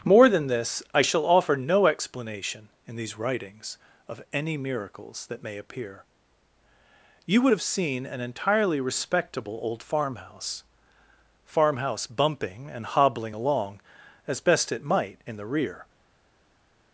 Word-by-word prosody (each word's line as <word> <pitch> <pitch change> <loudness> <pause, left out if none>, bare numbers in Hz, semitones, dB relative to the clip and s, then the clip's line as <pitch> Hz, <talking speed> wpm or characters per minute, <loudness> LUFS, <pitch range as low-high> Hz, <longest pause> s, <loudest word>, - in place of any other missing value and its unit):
More 220 +8 +10
than 165 - +1
this 120 -2 -1
I 145 - +6
shall 160 +4 +2
offer 175 -3 +5
no 175 +9 +3
explanation 110 - -2 0.2
in 120 - -13
these 110 -2 -8
writings 110 -3 -5 0.3
of - - -12
any 150 +2 -2
miracles 130 -8 -8
that - - -10
may 105 -2 -8
appear 100 -2 -12 1.2
you 210 +8 +6
would 265 -3 +6
have 210 -6 +3
seen 135 -10 -1
an 135 -3 -8
entirely 170 - +1
respectable 130 -4 -2
old 115 0 -5
farmhouse 140 -7 -4 0.8
farmhouse 150 -4 +1
bumping 140 -2 -2
and 115 -4 -9
hobbling 120 -6 +2
along 105 -5 -2 0.5
as - - -3
best - - +4
it - - -5
might - - -1
in 115 - -10
the 105 0 -11
rear. 150 +6 -3
130 Hz, 135 wpm, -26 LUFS, 110-155 Hz, 1.2 s, More